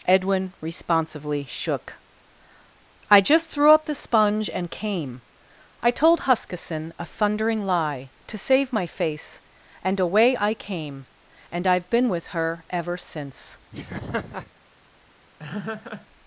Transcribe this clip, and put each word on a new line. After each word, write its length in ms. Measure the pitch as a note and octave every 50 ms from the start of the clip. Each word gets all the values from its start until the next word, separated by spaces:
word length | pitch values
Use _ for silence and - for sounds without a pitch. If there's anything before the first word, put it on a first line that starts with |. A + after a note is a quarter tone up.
| -
Edwin 500 | - F#3 F#3+ F#3 F#3+ G3 F#3+ F#3+ F3+ - _
responsively 840 | - D#3+ E3 - - - E3+ E3 D#3+ - - D3 D3+ D3 D3 D3 C#3
shook. 560 | - - - - E3 D3 C3 - - - - _ _ _ _ _ _ _ _ - - - - - _ _ _ _ _ _ _ - -
"I 100 | G#3 G3+
just 300 | G3 - D4 E4 D#4+ -
threw 180 | - C#4+ D4 D4+
up 160 | D#4 D#4 D#4
the 80 | - D4
sponge 560 | - - - - A3 G#3+ G#3 G#3 G#3+ G#3+ -
and 240 | G3+ F#3 F3+ E3+
came. 520 | - - - G#3 G3+ F3+ D3 C3+ A#2 B2+ _ _ _ _ _ _ - - - _ _ _ -
I 80 | A#3+
told 300 | A#3+ - D4 E4 E4+ -
Huskisson 720 | - C4+ B3+ - - - F#3 E3+ - - E3 D#3 D#3 E3 -
a 60 | - E3+
thundering 640 | - - - G#3+ G#3 G#3+ G#3 A3 A3+ A3 A3 G3+
lie, 460 | G3 F#3 E3+ D#3+ D3+ C#3+ B2+ C3+ C3 _ _ _
to 100 | - -
save 340 | G3+ - - C4 C4+ C#4 -
my 160 | - G#3+ F3+
face, 540 | E3 - - F3+ D#3+ D3+ D3+ - - - - _ _ _ _ _ - - - -
and 160 | F#3+ G3 F#3+
away 380 | F#3 E3+ F3+ G#3 A3+ B3+ C4+
I 160 | - G#3 G#3 A3
came, 540 | - - - G3 E3 D#3 D3 C#3 C3+ C3 _ _ _ _ _ - - - -
and 160 | - F3 F3+
I've 220 | F#3 F3+ F3+ F3 -
been 180 | - A#3+ B3+
with 200 | A#3+ F#3 E3+ -
her 360 | - - E3+ E3 E3 E3 E3+ - _
ever 280 | - F3 E3 F3 F3
since. 600 | F3 - - - D#3 C#3+ C#3 C3 - - - - - _ _ - - F#3 - F3+ - - - - A3 - - - G3 - - _ _ _ _ _ _ _ _ _ _ _ _ _ _ _ _ _ _ D#3 C#3+ D3+ G#3 D#3 G#3 A3 G#3 - - - G3 - _ _ _ _